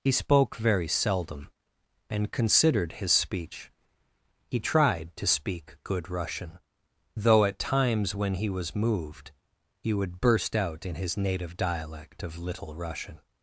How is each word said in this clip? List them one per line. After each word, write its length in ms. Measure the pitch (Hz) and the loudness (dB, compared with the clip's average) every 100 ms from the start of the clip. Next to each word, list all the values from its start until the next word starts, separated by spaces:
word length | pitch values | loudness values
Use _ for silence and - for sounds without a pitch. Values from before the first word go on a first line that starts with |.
He 80 | 139 | 2
spoke 440 | 127 - 143 139 | 0 4 4 4
very 320 | - 113 98 82 | 2 2 2 0
seldom 600 | - 110 95 82 73 73 _ _ _ _ _ _ | 0 0 0 -2 -8 -10 _ _ _ _ _ _
and 220 | 107 101 | -2 -2
considered 640 | - 110 - 160 120 82 | 0 2 4 4 2 -2
his 180 | - 101 | -4 0
speech; 600 | - - 95 82 - - _ _ _ _ _ _ _ _ | 0 0 -4 -6 -14 -18 _ _ _ _ _ _ _ _
he 100 | 120 | -4
tried 560 | - 160 143 85 82 - | 0 2 4 2 -6 -6
to 100 | 98 | -2
speak 500 | - - 87 - - | -2 -2 -6 -10 -20
good 260 | - 92 82 | -4 -4 -2
Russian, 500 | 90 82 - 82 82 _ _ _ _ _ - | -6 -4 -6 -10 -12 _ _ _ _ _ 0
though 280 | 110 110 | 6 6
at 140 | 101 - | 6 0
times 560 | - 135 127 113 98 | -2 0 2 2 0
when 200 | 92 101 | -2 -2
he 180 | 92 104 | 0 -2
was 260 | 92 85 104 | -2 -4 -2
moved 560 | 113 101 78 - - _ _ _ _ _ | 0 0 -4 -10 -18 _ _ _ _ _
he 120 | 110 | -2
would 260 | 104 95 90 | 0 -2 2
burst 340 | 127 110 - | 4 4 2
out 340 | 113 92 80 92 | -2 -2 -4 -6
in 100 | 80 | -4
his 200 | 90 - | -4 0
native 380 | 98 90 85 87 | 0 0 -4 -2
dialect 680 | 87 85 78 80 78 - | -2 -2 -6 -10 -14 -10
of 160 | 87 82 | -8 -6
Little 340 | 87 87 80 | -6 -6 -8
Russian. 460 | 78 85 - - 78 _ _ | -6 -6 -6 -10 -14 _ _